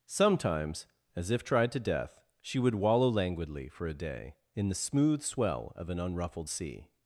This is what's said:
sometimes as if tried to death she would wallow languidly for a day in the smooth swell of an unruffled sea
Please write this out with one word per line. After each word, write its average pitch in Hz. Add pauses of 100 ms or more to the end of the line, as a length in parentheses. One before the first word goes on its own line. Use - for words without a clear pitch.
sometimes 85 (280)
as 87
if 117
tried 123
to 139
death 80 (180)
she -
would 123
wallow 113
languidly 82
for -
a 78
day 67 (200)
in 101
the 92
smooth 147
swell 78
of 85
an 87
unruffled 87
sea 69 (140)